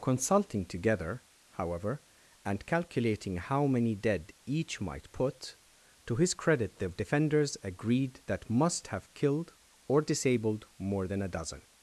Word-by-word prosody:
Consulting 130 - +3
together, 100 +4 -1 0.3
however, 85 0 -4 0.4
and 100 +1 -3
calculating 120 - 0
how 135 +10 +1
many 120 -4 +3
dead 100 -5 -1
each 150 +7 -2
might - - -8
put - - -3 0.5
to 120 - -1
his 180 +5 +5
credit, 135 - +2
the 95 - -2
defenders 150 - +2
agreed 120 +8 0
that 95 -5 -4
must 165 +9 +3
have - - -7
killed 150 +3 0 0.3
or 140 +5 +6
disabled 125 -9 +2
more 95 0 -1
than 100 +1 -2
a 100 - -2
dozen. 80 -3 -7
120 Hz, 135 wpm, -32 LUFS, 100-150 Hz, 0.5 s, or